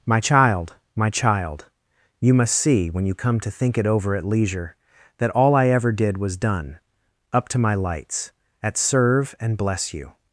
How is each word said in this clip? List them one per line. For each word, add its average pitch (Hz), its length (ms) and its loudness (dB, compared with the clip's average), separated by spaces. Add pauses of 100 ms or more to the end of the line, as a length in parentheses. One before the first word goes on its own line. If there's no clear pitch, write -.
"My 113 140 2
child, 113 580 2 (200)
my 107 140 0
child, 98 560 -2 (560)
you 127 120 6
must 120 220 2
see, 107 340 2
when 92 160 -2
you 98 80 -2
come 117 280 -2
to 107 100 -6
think 123 260 -2
it 107 80 -2
over 101 300 0
at 85 100 -6
leisure, 95 500 -2 (420)
that 120 140 -2
all 139 240 4
I 131 120 4
ever 123 240 2
did 104 260 0
was 95 200 -4
done, 90 420 -4 (540)
up - 160 -2
to 127 100 -2
my 107 160 2
lights, 87 560 -6 (320)
at 107 140 -4
serve 131 640 0
and 113 180 -2
bless 98 360 -4
you. 69 200 -12 (200)